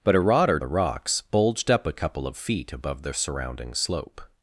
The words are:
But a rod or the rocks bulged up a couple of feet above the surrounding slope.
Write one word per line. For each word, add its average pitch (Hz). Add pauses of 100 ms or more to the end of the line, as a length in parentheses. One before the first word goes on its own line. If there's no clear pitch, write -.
But 98
a 92
rod 120
or 78
the 65
rocks -
bulged 110
up 117
a 78
couple 71
of 62
feet -
above 69
the 69
surrounding 62
slope. - (220)